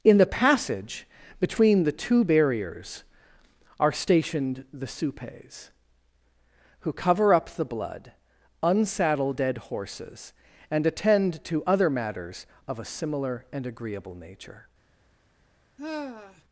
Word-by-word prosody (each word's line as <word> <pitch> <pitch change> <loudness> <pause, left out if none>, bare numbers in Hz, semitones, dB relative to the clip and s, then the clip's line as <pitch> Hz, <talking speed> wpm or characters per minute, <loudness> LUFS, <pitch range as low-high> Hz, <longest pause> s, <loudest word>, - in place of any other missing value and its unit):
In 215 -2 +9
the 190 - +9
passage 265 +8 +1 0.3
between 215 -5 +4
the 150 - +2
two 240 +10 +2
barriers 155 - +1 0.8
are 150 - +4
stationed 150 -5 0
the 135 -2 -9
"supes," 140 - -9 1.1
who - - -4
cover 180 +2 +4
up 165 - -1
the - - -4
blood, - - -9 0.5
unsaddle 170 -7 +2
dead 130 -2 -2
horses, 100 -3 -10 0.4
and 155 +1 +1
attend 195 -1 +2
to 155 -2 -3
other 190 -1 +4
matters 105 - -6 0.2
of - - -7
a - - -10
similar 135 -5 -5
and 135 -3 -7
agreeable 105 -6 -9
nature. 90 +3 -18
150 Hz, 110 wpm, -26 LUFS, 130-185 Hz, 1.1 s, In